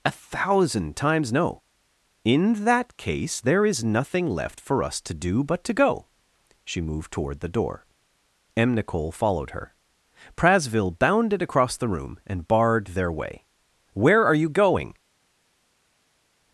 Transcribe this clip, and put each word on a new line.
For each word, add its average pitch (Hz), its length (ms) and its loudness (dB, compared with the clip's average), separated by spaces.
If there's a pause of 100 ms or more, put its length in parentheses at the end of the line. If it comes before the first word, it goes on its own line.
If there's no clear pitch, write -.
A - 80 0
thousand 165 840 -2
times 151 360 -2
no!" 147 300 -2 (640)
"In 202 400 2
that 240 320 0
case, 82 420 -4
there 190 280 2
is 151 160 -2
nothing 131 440 0
left 80 320 -4
for 127 240 -2
us - 200 -6
to - 120 -10
do 90 300 -2
but 160 220 -4
to 233 80 -2
go." 277 320 0 (580)
She - 160 -8
moved 78 320 -6
toward 71 280 -6
the 87 140 -8
door. 92 320 -4 (720)
M. 120 200 2
Nicole 82 360 -4
followed 87 380 -2
her. - 240 -12 (600)
Prasville 113 640 2
bounded 202 440 2
across 127 340 0
the 123 120 -4
room 90 380 -4
and 90 220 -6
barred 110 480 2
their 90 160 0
way: 62 340 -8 (460)
"Where 185 320 4
are 156 100 4
you 156 140 2
going?" 143 460 2 (1600)